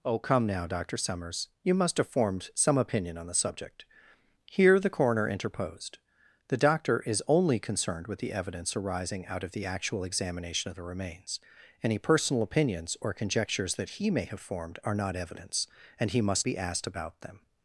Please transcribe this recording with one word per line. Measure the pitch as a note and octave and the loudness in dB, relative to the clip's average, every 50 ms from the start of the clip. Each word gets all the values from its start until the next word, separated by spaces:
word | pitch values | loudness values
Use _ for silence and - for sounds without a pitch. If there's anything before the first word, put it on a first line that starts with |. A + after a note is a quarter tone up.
| _ | _
"Oh, | C3 A2+ | 0 -2
come | A2+ - - C#3 B2+ A#2 | -2 2 2 4 4 4
now, | G#2 G2 F2+ E2+ | 2 0 -2 -2
Doctor | E2+ F#2 E2+ E2+ - - | -2 -2 -4 -4 -4 -4
Summers, | - - - F#2+ F2 E2+ E2+ E2+ - - - _ _ | -4 -2 -4 -4 -4 -6 -8 -8 -8 -10 -10 _ _
you | _ F3+ F#3 | _ 2 4
must | F#3+ F3+ E3+ - | 4 2 2 2
have | - - | 0 0
formed | - - C3+ A#2 G2+ F#2+ F#2 - - _ | 2 2 2 2 4 2 -2 -6 -6 _
some | - - D#3 C#3+ | 2 4 4 6
opinion | C3+ A#2 - - A2 F2+ F2 E2 E2 | 4 2 2 0 -2 -2 -2 -6 -8
on | E2+ | -10
the | F2 F2 | -2 -2
subject." | - - A2 - - - - _ - - _ _ - - - - _ _ _ _ _ _ | 0 0 0 -4 -6 -12 -12 _ -20 -20 _ _ -20 -20 -20 -20 _ _ _ _ _ _
Here | - - - F#3+ F#3 F#3+ F#3+ | -6 4 6 8 8 8 8
the | F#3+ F#3+ | 4 0
coroner | - - C#3+ A#2+ A#2 A2 G#2+ - | 2 4 4 4 4 2 2 0
interposed. | G2+ G2 - G#2+ - - G2 D#2+ D#2+ - - - - _ _ _ _ _ _ _ _ _ _ | 0 -2 -4 -6 -4 -4 -6 -6 -8 -10 -14 -14 -14 _ _ _ _ _ _ _ _ _ _
"The | - B2+ | -4 2
Doctor | A2+ D3 C#3+ D#3+ D#3 - - A#2 - - | 6 6 6 6 4 2 2 0 2 2
is | B2+ G#2+ F#2+ - | 0 -2 0 4
only | - D3 F3 F#3 E3 B2+ G2+ | 4 4 6 6 4 2 2
concerned | - - G#2 - - - F2 E2 E2 | 0 -2 -2 -2 -2 -2 -4 -6 -6
with | G2+ G2+ | -8 -6
the | - - - - | -6 -6 -4 -4
evidence | G2+ F#2 F#2+ F2 F2 F2 - - | -4 -4 -4 -6 -6 -6 -4 -4
arising | A2 G2 G2 F2+ F2+ F#2 F2 G#2 F#2+ F2 | -2 -2 -2 -2 -2 -4 -4 -6 -8 -8
out | - F#2 F2+ - | -6 -6 -6 -6
of | F2+ | -6
the | - G#2+ G2 | -6 -6 -4
actual | F#2 F#2 F#2+ - - A#2+ G2 F2+ | -4 -4 -4 -4 -4 -4 -4 -4
examination | F2+ - - G2 F2+ F2 F2+ F2 E2+ E2+ - - G2 | -2 -2 -2 -2 -2 -4 -6 -8 -6 -6 -6 -6 -6
of | E2+ | -10
the | F#2 | -10
remains. | E2+ F2 F2+ F#2 F#2+ F2+ E2 F2+ - - - - _ - - - - - _ _ - | -10 -8 -6 -6 -6 -6 -8 -12 -10 -10 -10 -10 _ -18 -20 -20 -20 -20 _ _ 0
Any | A#2 A2 G#2 | 0 0 0
personal | - - D#3+ D3+ - - C#3+ A#2+ | 4 4 4 4 4 2 0 0
opinions | A2 - - D#3 D#3 B2+ F#2 D#2+ E2 - - - | 0 2 2 2 2 2 0 -4 -6 -8 -8 -4
or | - A2 F#2+ | -4 -6 -4
conjectures | - A2+ F#2+ - A#2 G#2+ - - - G2 F2+ - | -2 -2 0 0 0 0 0 -2 -4 -2 -2 -2
that | - G2 - - - | -4 -4 -6 -6 -4
he | G3+ A3 | -2 0
may | F#3 B2+ F#2 | 0 0 -2
have | - - - | -4 -10 -12
formed | - - G2+ F2 E2 E2 F2 - - | -8 -8 -8 -6 -6 -8 -12 -6 -4
are | A2+ G#2 | -2 0
not | G#2 G2+ F#2+ F2+ | 0 0 0 -2
evidence, | F2+ F2 - - - F2 - - - - _ - - - - - - | -4 -6 -6 -10 -14 -12 -6 -4 -4 -4 _ -10 -20 -20 -20 -4 -2
and | A#2+ G2 | -2 2
he | G2 B2 | 2 2
must | G#2+ G2 F#2+ - | 2 4 2 2
be | - C3 F2 | 0 -2 -2
asked | F2+ F#2 F2 F2 - - | -2 -4 -2 -4 -4 -6
about | - F#2 F2 D#2+ E2+ - _ | -6 -8 -8 -8 -8 -12 _
them." | - - F#2+ G2+ _ _ _ _ | -16 -16 -16 -18 _ _ _ _